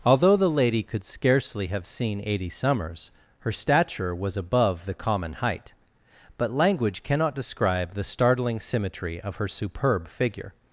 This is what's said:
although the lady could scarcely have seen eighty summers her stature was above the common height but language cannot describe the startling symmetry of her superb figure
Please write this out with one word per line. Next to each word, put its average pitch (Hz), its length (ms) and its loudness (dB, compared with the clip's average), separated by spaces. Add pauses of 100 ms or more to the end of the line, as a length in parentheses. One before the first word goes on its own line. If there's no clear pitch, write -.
although 139 320 6
the 190 140 2
lady 123 320 2
could 101 240 -6
scarcely 127 600 0
have 92 180 -4
seen 107 400 -4
eighty 98 240 -2
summers 90 600 -2 (280)
her 117 120 -4
stature 104 640 0
was 92 200 -4
above 95 500 2
the 95 80 -4
common 90 400 -2
height - 400 -4 (640)
but 113 140 -2
language 135 520 0
cannot 147 320 0
describe 92 580 0
the 98 100 -4
startling 123 560 2
symmetry 95 640 -4
of 98 160 -8
her 104 120 -2
superb 101 600 -2
figure - 460 -4 (200)